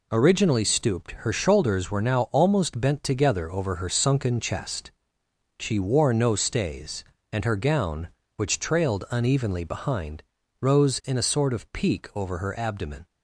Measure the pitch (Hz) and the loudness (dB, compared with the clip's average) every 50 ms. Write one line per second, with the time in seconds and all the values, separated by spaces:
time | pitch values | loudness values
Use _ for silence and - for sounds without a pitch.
0 | _ _ 110 113 123 170 190 180 202 175 131 113 104 - - - - 120 92 85 | _ _ 2 4 6 6 6 6 4 4 4 2 2 0 -2 0 0 0 -2 -2
1 | - - - - - 120 101 - - 180 202 208 165 113 98 95 87 - 104 101 | -6 -12 -16 -4 -4 -2 -2 0 4 4 4 4 4 2 0 0 0 -2 -2 -2
2 | 104 117 131 127 120 - - 135 170 190 202 202 175 - - 120 117 135 147 143 | 0 0 0 0 0 0 2 2 4 4 4 2 0 0 -2 0 0 0 0 0
3 | - - 135 127 147 143 107 90 80 80 90 98 95 98 90 82 92 87 - - | -2 -4 0 2 2 2 2 0 -4 -4 -6 -4 -4 -4 -4 -4 -4 -4 -2 0
4 | - 139 139 139 - 127 120 113 - - 104 85 - - - - - - _ _ | 2 2 2 2 2 0 -2 -2 -2 -4 -6 -6 -6 -8 -10 -12 -12 -16 _ _
5 | _ _ _ _ _ _ _ _ _ _ _ - - - 113 104 92 95 120 151 | _ _ _ _ _ _ _ _ _ _ _ -14 -6 -2 -2 -2 0 2 2 4
6 | 156 131 117 113 120 120 107 98 - - - 120 98 80 69 65 69 - - - | 4 4 4 4 2 2 2 0 -2 -2 -2 -2 -4 -4 -6 -10 -12 -14 -14 -14
7 | - _ _ _ _ _ - 107 92 117 113 98 104 139 160 147 107 82 76 78 | -16 _ _ _ _ _ -6 -4 -2 -2 -2 0 0 0 0 2 0 -2 -4 -6
8 | 85 - _ _ _ _ _ - 104 92 - - - - 156 170 170 135 107 92 | -8 -10 _ _ _ _ _ -6 -4 -4 -4 -6 -2 -2 0 2 2 2 0 -2
9 | - - 123 120 120 127 139 139 120 101 92 87 85 82 - - - 147 135 101 | -4 -4 -4 -2 0 2 2 0 0 -2 -2 -4 -4 -6 -8 -6 -4 -4 -2 -2
10 | 80 76 78 - _ _ _ _ _ _ _ _ 127 131 139 143 143 139 123 - | -4 -8 -10 -12 _ _ _ _ _ _ _ _ 0 4 4 6 4 4 0 -4
11 | _ - 131 120 107 - - 147 143 135 123 104 - _ - - - 190 113 - | _ -2 -2 -2 0 0 0 0 0 0 0 -4 -6 _ -6 -2 0 0 0 0
12 | - - _ 104 98 90 90 87 98 98 98 113 113 110 104 98 98 76 71 69 | -4 -10 _ -6 -4 -4 -4 -4 -4 -4 -4 -4 -4 -4 -4 -4 -8 -8 -8 -12
13 | 82 _ _ _ | -16 _ _ _